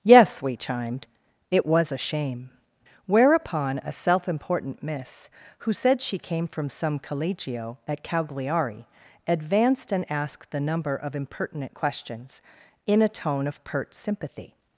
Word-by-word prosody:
Yes, 235 -1 +11
we 135 -2 -2
chimed, 120 +1 -5 0.5
it 185 - +5
was 160 0 +3
a 135 - -2
shame. 130 -2 -3 0.6
Whereupon 205 - +5
a - - -6
self 180 +1 +2
important 155 -4 -3
miss 145 -4 -7 0.3
who 220 - 0
said 255 +4 +3
she 205 -7 -1
came 170 -1 -3
from 155 -3 -5
some 150 +2 -2
Collegio 135 - -5
at 150 0 -4
Cagliari 140 -6 -2 0.4
advanced 205 +11 +2
and 185 -2 -1
asked 150 0 -5
the 145 - -3
number 150 -1 -1
of 145 +1 -7
impertinent 140 0 -6
questions 130 -4 -5 0.5
in 210 +1 +6
a 215 - +6
tone 145 -9 -2
of 145 - -7
pert 140 - -4
sympathy. 210 -2 -7
150 Hz, 140 wpm, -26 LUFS, 135-180 Hz, 0.6 s, Yes